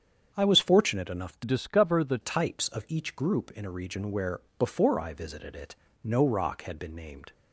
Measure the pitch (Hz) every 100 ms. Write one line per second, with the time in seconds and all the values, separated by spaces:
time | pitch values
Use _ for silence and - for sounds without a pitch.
0 | _ _ _ - 202 190 - 185 - 98
1 | 90 90 92 - 113 127 - 202 185 170
2 | 139 127 - 160 170 - - 113 - 160
3 | - - 147 156 - - 101 90 92 98
4 | 104 101 92 90 _ _ 123 - 233 226
5 | 82 76 78 76 - 71 69 - _ _
6 | 107 120 143 104 82 - - 76 82 82
7 | 80 69 - _ _